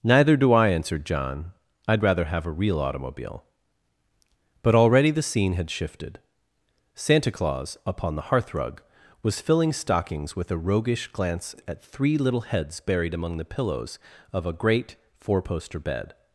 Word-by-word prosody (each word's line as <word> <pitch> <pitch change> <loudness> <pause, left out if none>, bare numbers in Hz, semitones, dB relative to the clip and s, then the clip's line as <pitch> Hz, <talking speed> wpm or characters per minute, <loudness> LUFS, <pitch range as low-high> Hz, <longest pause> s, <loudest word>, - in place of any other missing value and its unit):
"Neither 145 +6 +8
do 135 -3 +5
I," 115 -2 +7
answered 80 -4 -2
John. 70 +4 -4 0.3
"I'd 110 -1 +3
rather 95 -4 +3
have 85 +1 -4
a 85 - -4
real 95 +1 -1
automobile." 65 -2 -6 1.2
But 115 0 +5
already 125 +6 +8
the 155 0 0
scene 100 -9 +1
had 90 -3 -4
shifted. - - -8 0.7
Santa 150 -4 +3
Claus, 70 -9 -4
upon - - -4
the 75 - -6
hearthrug, - - -2 0.4
was 105 -2 -1
filling 160 0 +3
stockings 85 - -2
with 90 -1 -6
a 90 - -1
roguish 110 +8 0
glance 90 -4 -5
at - - -10
three 140 +3 0
little 130 -4 +1
heads 80 -5 -4
buried 90 -3 -1
among 85 -1 -5
the 80 - -7
pillows - - -5 0.3
of 95 -2 -4
a 85 - -3
great 110 +7 0 0.2
four 100 -3 -1
poster 85 -3 -7
bed. - - -7
95 Hz, 160 wpm, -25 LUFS, 85-120 Hz, 1.2 s, Neither